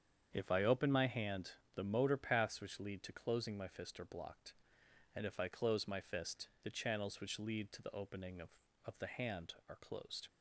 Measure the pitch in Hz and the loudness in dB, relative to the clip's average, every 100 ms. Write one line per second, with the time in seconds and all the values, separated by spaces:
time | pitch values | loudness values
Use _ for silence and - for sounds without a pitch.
0 | _ _ _ 101 - 92 104 127 143 135 | _ _ _ -4 2 4 6 6 6 6
1 | 131 117 104 98 90 - _ - 101 110 | 4 2 0 -2 -4 -12 _ -4 2 4
2 | 135 139 - 120 110 - 101 - 101 95 | 6 4 4 4 4 0 -8 -6 -6 -6
3 | - - - 117 107 101 95 - 90 - | -10 -6 0 0 0 -4 -4 -6 -8 -8
4 | 85 90 76 - - - _ - - - | -8 -6 -8 -10 -18 -20 _ -20 -20 -20
5 | - - 104 - 92 - 117 110 - 98 | -10 -4 -4 0 -2 2 4 4 2 -4
6 | - 87 - - - _ 110 - 120 107 | -2 -2 -2 -8 -12 _ -8 -2 0 0
7 | 101 - 101 - 107 110 104 - - 98 | 0 -4 -6 -4 -2 -2 -2 -6 -6 -4
8 | 98 95 92 90 82 - _ _ - - | -4 -6 -6 -6 -10 -12 _ _ -12 -6
9 | 92 - 123 92 85 - - - - 98 | -6 -2 -2 -2 -6 -14 -14 -14 -6 -8
10 | - - - _ | -6 -8 -8 _